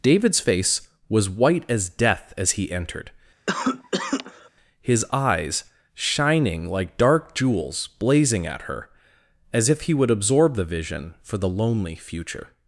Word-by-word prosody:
David's 185 - +5
face 95 +1 +2 0.2
was 105 -2 +2
white 135 - +2
as 105 -7 0
death 115 +3 0
as 95 -2 +3
he 95 -3 -5
entered, 90 -1 -8 1.7
his 120 -2 +2
eyes 135 0 0 0.3
shining 145 - +1
like 95 -2 -5
dark 150 +7 +3
jewels 130 -2 -1
blazing 120 - +2
at 75 - -8
her - - -10 0.6
as 115 +5 +3
if 155 -1 +2
he 165 - 0
would 135 -4 +2
absorb 130 +6 +4
the 95 - -1
vision 80 0 -7
for 105 - -6
the 95 -1 -1
lonely 100 -3 -2
future. 80 0 -11
110 Hz, 135 wpm, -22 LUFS, 95-135 Hz, 1.7 s, David's